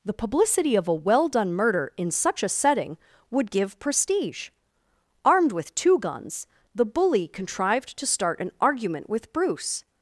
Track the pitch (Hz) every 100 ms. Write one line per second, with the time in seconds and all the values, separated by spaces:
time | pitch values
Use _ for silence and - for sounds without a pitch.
0 | - - 220 277 440 - 311 208 175 160
1 | 160 240 320 240 190 175 226 180 139 -
2 | 175 - 339 403 196 - 285 254 143 156
3 | _ _ _ 262 220 190 196 - 285 277
4 | - 392 208 - - _ _ _ _ _
5 | _ _ - - 320 175 156 - 349 359
6 | 185 123 107 - - _ _ 202 226 311
7 | 381 233 165 - 185 - 190 247 - -
8 | 269 - 175 - 185 _ 254 269 208 156
9 | - 220 - - 370 156 - - _ _